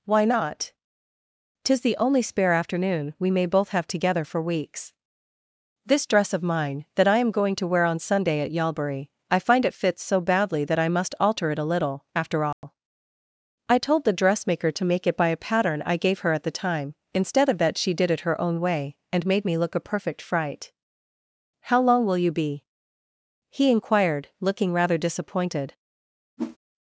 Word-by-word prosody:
"Why 215 +1 +4
not? 240 - -1 0.9
'Tis 265 -2 +2
the 240 -4 +1
only 255 +3 +3
spare 190 -5 +1
afternoon 170 -2 -1
we 185 - 0
may 185 -1 +2
both 195 +3 +2
have 175 -5 -2
together 180 -2 -1
for 165 +2 -4
weeks." 160 -3 -5 0.9
"This 285 +1 +2
dress 205 -1 +3
of 185 -2 -2
mine, 150 -4 -2
that 190 0 +5
I 200 +2 +6
am 240 0 +2
going 200 -2 0
to 185 - -2
wear 175 -1 +3
on 165 -1 0
Sunday 170 -4 0
at 145 - -4
Yalbury; 150 -4 -3 0.2
I 185 - +4
find 240 +6 +4
it - - 0
fits 180 -3 -1
so 195 - +1
badly 185 -4 +1
that 160 +2 0
I 165 0 +2
must 180 +2 -1
alter 200 -6 +1
it 150 - -4
a 150 - -2
little, 150 -5 -2
after 160 -1 -1
all. 145 -1 -6 0.9
I 240 - +7
told 290 +5 +1
the 215 - +3
dressmaker 180 -3 +1
to 155 +5 -4
make 180 0 0
it 175 - +1
by 170 -2 +3
a 165 - -1
pattern 180 -8 0
I 175 0 0
gave 190 +2 +1
her 170 -4 +1
at 155 -2 -1
the 165 - -3
time; 155 -5 -4 0.2
instead 270 +9 +2
of 220 - +1
that, 165 -3 +1
she 185 - +1
did 180 +1 +1
it 160 -3 0
her 165 -2 -1
own 170 -1 -1
way, 150 -6 -2
and 180 0 -1
made 195 +2 +1
me 165 -3 0
look 170 0 -2
a 175 - 0
perfect 195 -6 -5
fright." 170 - -4 0.9
"How 245 0 +3
long 245 -2 +4
will 185 -2 +1
you 175 -1 +1
be?" 150 -3 -4 0.9
he 275 -1 +2
inquired, 200 - +2
looking 195 0 -1
rather 175 -1 +2
disappointed. 170 -3 -4
175 Hz, 190 wpm, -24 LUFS, 160-200 Hz, 0.9 s, I